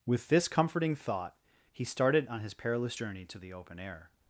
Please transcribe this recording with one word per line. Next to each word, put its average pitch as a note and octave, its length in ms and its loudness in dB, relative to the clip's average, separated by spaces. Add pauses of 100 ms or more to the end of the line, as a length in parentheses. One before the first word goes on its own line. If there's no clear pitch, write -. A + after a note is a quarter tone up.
With A#2+ 240 2
this E3+ 180 6
comforting D#3+ 480 2
thought, F#2 400 -4 (360)
he - 120 -8
started C3+ 440 2
on A#2 140 -6
his G#2+ 120 -8
perilous A#2+ 420 -2
journey F#2+ 340 -8
to G2+ 120 -14
the F#2 160 -12
open F2 260 -12
air. F2 300 -12 (200)